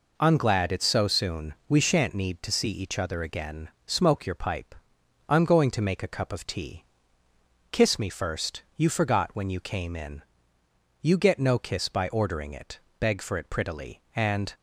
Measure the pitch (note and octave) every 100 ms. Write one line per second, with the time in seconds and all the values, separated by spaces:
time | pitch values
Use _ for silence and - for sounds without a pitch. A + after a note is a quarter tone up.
0 | _ _ D#3 D#3 A2+ F#2+ F2 F#2 - A#2
1 | G#2 - F#2+ D#2+ D#2 - _ D3 - F3
2 | A2+ G2+ F#2+ F2 - - A#2+ F2 F#2+ -
3 | F#2 F2 D#2+ E2+ D2+ D#2 D#2+ _ - -
4 | F3 C#3+ - E2+ - D#2 - - _ _
5 | _ _ - D3+ E3+ E3+ C#3 - G2+ F#2
6 | - - F#2+ G2+ - - C#2+ F2 _ _
7 | _ _ _ _ _ _ _ - A#3 -
8 | G2 - F2+ D#2+ - - _ - D#3+ -
9 | C#3 G#2+ E2+ A2 G2 F#2 - G2+ E2+ E2+
10 | D2 C#2+ _ _ _ _ _ _ _ _
11 | D3+ F3+ G3 E3+ C3+ B2 - F#2+ - G2+
12 | F#2 A2+ G#2 D#2 D2 C2+ - - _ _
13 | A2 G2 - F#2 - - G2 D2+ C2 -
14 | _ - G#2+ G2+ G2 -